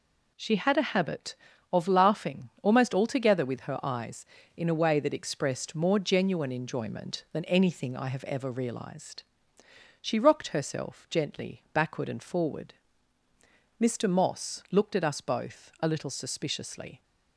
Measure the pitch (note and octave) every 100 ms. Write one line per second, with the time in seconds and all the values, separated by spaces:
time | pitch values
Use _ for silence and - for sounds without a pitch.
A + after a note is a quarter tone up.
0 | _ _ _ _ - G#3 - C#4+ C4 G3+
1 | E3 - - - - _ _ F3+ E3+ F#3
2 | F#3+ G#3+ E3+ C3+ A#2+ _ G3 A#3 A#3+ F#3
3 | A#3 C#4 A3+ F3+ C3 C3 - C3+ C#3 A#2+
4 | A2+ A#2+ - - _ - E3+ D#3+ D#3+ D3+
5 | C#3+ C3+ - - C#3+ B2+ - D#3 F3 G#3
6 | F3+ F#3 F#3+ F3+ C3+ B2+ B2 C3+ A2 -
7 | - - _ D#3 F3 F3+ F#3 - B2+ B2+
8 | C3 C3 - C3+ C3 B2 B2 A#2 - D#3
9 | - - _ _ _ - _ - - _
10 | - A3 C#4 D4+ - D#3 C3+ - - -
11 | _ E3 C#3+ - A#2 - _ D3+ D#3+ -
12 | C3 A#2 - F3+ D#3+ - - - _ _
13 | _ _ _ _ _ _ _ _ A3+ -
14 | G#3 F3+ E3+ - - - - F#3 G#3+ G3
15 | D#3 - - A#2+ B2 - - _ D#3+ D#3
16 | C#3+ - C3 - D3 - - - F2+ -
17 | _ _ _